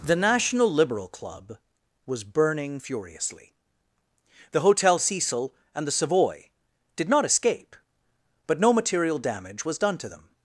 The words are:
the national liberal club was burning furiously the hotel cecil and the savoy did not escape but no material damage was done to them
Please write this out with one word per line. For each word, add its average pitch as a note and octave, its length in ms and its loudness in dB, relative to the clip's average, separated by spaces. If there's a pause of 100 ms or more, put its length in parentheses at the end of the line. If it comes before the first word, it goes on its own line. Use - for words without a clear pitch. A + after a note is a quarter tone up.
the E3 120 2
national A3+ 560 2
liberal A#2+ 360 0
club G2 500 -16 (500)
was B2 160 -6
burning C#3+ 560 -2
furiously G2 760 -10 (1000)
the D3+ 80 2
hotel F#3+ 360 6
cecil C3+ 560 -4 (220)
and D3+ 100 -4
the C#3+ 60 -4
savoy C#3 600 0 (440)
did D#3+ 140 -4
not C4+ 160 4
escape - 500 -2 (720)
but D#3 140 0
no A#3 120 6
material F3 460 0
damage G2+ 480 -6
was D#3 140 -6
done G3+ 180 0
to A#2 100 -12
them D#2+ 220 -16 (160)